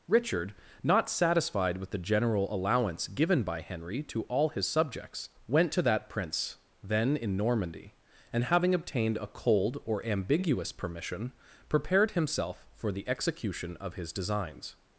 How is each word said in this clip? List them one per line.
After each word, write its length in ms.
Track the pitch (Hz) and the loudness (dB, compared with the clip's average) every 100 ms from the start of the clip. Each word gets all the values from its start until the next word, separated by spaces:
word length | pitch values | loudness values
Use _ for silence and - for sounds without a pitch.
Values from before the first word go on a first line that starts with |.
| - | 4
Richard, 480 | 226 240 92 92 - - - | 2 4 -2 -4 -8 -20 -4
not 280 | 131 208 - | 2 2 2
satisfied 680 | - 165 170 - 101 92 92 | 2 4 4 2 0 0 0
with 140 | 95 | -4
the 60 | 95 | -6
general 560 | 87 107 117 107 98 | 2 2 4 2 2
allowance 540 | 101 98 123 104 82 - | 0 2 2 2 -2 -8
given 360 | 101 165 170 | 0 2 2
by 180 | 90 85 | 2 -4
Henry 400 | 80 87 85 117 | -6 -8 -4 -6
to 200 | 151 113 | -4 -6
all 260 | - 127 156 | -2 0 0
his 180 | - 92 | 0 0
subjects, 640 | 156 156 - - - - - - | 0 0 -4 -12 -14 -14 -18 0
went 240 | 143 175 | 2 4
to 80 | - | 2
that 280 | 135 113 - | 2 2 0
prince, 480 | 113 85 - - - _ _ | -4 -4 -4 -6 -10 _ _
then 340 | 98 107 120 147 | -2 0 2 0
in 200 | 113 95 | 0 0
Normandy, 580 | 110 120 87 85 90 _ _ - - | 2 2 0 -6 -14 _ _ -20 -4
and 140 | 117 123 | -2 2
having 280 | 175 180 | 2 4
obtained 440 | 180 - 127 113 107 | 0 0 0 0 0
a 100 | 104 | -4
cold 540 | - - 104 101 139 - | -2 2 4 2 -2 -4
or 200 | 107 113 | -2 0
ambiguous 680 | 98 95 160 185 104 82 | -2 2 0 2 0 -2
permission, 600 | - 87 85 - 90 123 - - - - | -6 -6 -6 -8 -6 -8 -10 -20 -20 -2
prepared 440 | 151 - 190 208 | -2 2 2 2
himself 560 | 180 151 - 87 - - | 0 -2 -2 -4 -6 -16
for 180 | - 107 | -6 -4
the 160 | 95 95 | -2 -4
execution 680 | 127 - - 104 90 85 85 | -2 -2 -2 -4 -4 -8 -8
of 180 | 95 87 | -8 -6
his 160 | 82 | -8
designs. 640 | - 90 104 85 69 - - _ | -6 -2 -2 -4 -8 -16 -18 _